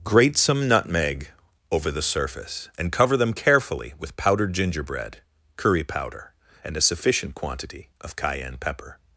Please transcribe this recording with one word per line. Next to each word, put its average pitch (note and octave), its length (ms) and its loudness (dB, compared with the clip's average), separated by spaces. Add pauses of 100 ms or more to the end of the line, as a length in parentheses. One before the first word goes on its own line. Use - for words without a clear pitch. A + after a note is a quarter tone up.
Grate B2+ 320 6
some C#3 320 2
nutmeg D#2 600 2 (440)
over D#2 200 0
the D2 100 -4
surface, - 760 -4
and F2 160 -4
cover B2+ 240 4
them A#2 200 2
carefully C#2 680 2
with D#2 160 -10
powdered G2 380 2
gingerbread, C#2 640 -4 (400)
curry F2+ 260 4
powder, B1 480 -8 (320)
and D2+ 140 -6
a D#2 40 0
sufficient - 520 0
quantity - 560 -10 (100)
of - 160 -14
Cayenne C2 420 -6
pepper. - 420 -8 (160)